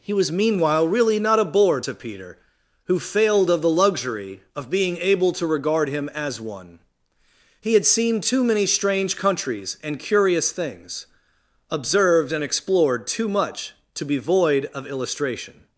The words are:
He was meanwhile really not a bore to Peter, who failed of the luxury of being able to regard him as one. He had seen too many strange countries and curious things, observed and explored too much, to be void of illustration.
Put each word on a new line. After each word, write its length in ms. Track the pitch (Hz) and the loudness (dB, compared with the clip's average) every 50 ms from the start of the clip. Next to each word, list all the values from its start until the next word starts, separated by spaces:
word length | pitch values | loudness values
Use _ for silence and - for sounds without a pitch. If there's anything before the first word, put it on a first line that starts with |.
He 120 | _ - 208 | _ -2 0
was 180 | 196 180 147 | 0 0 0
meanwhile 560 | 160 185 214 226 214 185 165 151 151 160 165 | 0 0 0 2 2 2 2 2 4 2 2
really 320 | 165 190 240 233 220 214 214 | 2 2 2 2 2 2 0
not 200 | 214 220 220 220 | 2 2 2 2
a 60 | 214 | 2
bore 360 | 165 143 202 208 185 156 127 | 2 4 4 4 4 4 0
to 140 | 113 139 113 | -2 -6 -10
Peter, 440 | - - 117 104 95 95 90 87 _ _ _ _ _ _ _ _ _ _ | -8 -10 -12 -12 -12 -14 -16 -16 _ _ _ _ _ _ _ _ _ _
who 140 | - 185 165 | -2 -2 -2
failed 500 | - - - 208 220 214 214 202 190 170 | -2 -2 0 2 2 4 4 4 4 4
of 120 | 175 165 | 2 2
the 80 | 156 165 | 2 2
luxury 720 | 160 170 190 208 180 123 113 127 113 104 98 95 98 98 _ _ _ | 4 4 4 2 2 0 -6 -6 -6 -6 -8 -10 -12 -14 _ _ _
of 140 | 143 135 117 | -12 -6 -4
being 280 | 165 196 190 180 175 | -2 0 0 0 -2
able 340 | 170 175 190 196 180 180 180 165 | -2 0 0 2 2 2 0 0
to 120 | - 170 | -2 -2
regard 440 | 160 160 147 135 151 156 160 151 143 | -2 -2 0 0 0 0 0 0 -2
him 200 | 143 147 143 143 - | -2 -6 -6 -6 -8
as 280 | 151 151 143 113 107 | -6 -6 -6 -8 -8
one. 380 | 110 110 104 95 90 87 85 85 _ _ _ _ _ _ _ _ _ _ _ _ _ _ _ _ | -10 -10 -10 -12 -14 -18 -20 -20 _ _ _ _ _ _ _ _ _ _ _ _ _ _ _ _
He 120 | - 214 233 | -2 4 4
had 120 | 202 160 | 4 4
seen 360 | - - 226 233 233 226 214 | 4 2 2 2 2 0 0
too 220 | - - 247 262 247 | 0 0 0 2 2
many 220 | 240 220 208 202 | 2 2 2 2
strange 520 | 180 - - 196 202 196 190 196 190 - | 0 0 0 0 0 0 0 -2 -2 -4
countries 600 | - - 196 185 - - 131 117 101 95 - - _ - | 0 0 0 0 0 -4 -6 -6 -6 -8 -10 -12 _ -8
and 160 | 151 151 127 | -8 -8 -8
curious 520 | - - 214 208 196 185 175 165 - - | -4 0 2 2 4 4 2 0 0 -2
things, 540 | - - 170 139 101 90 85 87 - - - _ _ _ _ _ _ _ _ _ _ _ _ _ | -4 -4 -6 -6 -8 -12 -16 -14 -14 -14 -14 _ _ _ _ _ _ _ _ _ _ _ _ _
observed 640 | 165 151 127 123 165 202 196 180 170 165 151 131 | -6 -6 -4 0 2 4 4 6 4 4 2 0
and 120 | 160 151 147 | -4 -6 -4
explored 640 | 135 - - - - 190 180 160 139 123 117 107 | -4 -4 -6 -2 0 2 4 4 4 2 -2 -4
too 220 | - - - 226 | -6 -4 -4 -2
much, 460 | 214 196 202 170 107 - - - - _ _ _ _ _ | 0 0 -2 -2 -2 -6 -12 -14 -14 _ _ _ _ _
to 100 | - 156 | -10 -4
be 120 | 139 147 | -2 -2
void 520 | 135 107 143 180 190 180 156 143 139 135 - - | -2 0 2 2 4 4 4 2 0 0 -4 -10
of 140 | 143 135 | -10 -10
illustration. 800 | 131 139 131 127 - - - 147 135 117 - - - - 71 _ _ _ | -8 -6 -6 -6 -6 -4 -4 -4 -4 -4 -8 -10 -16 -18 -20 _ _ _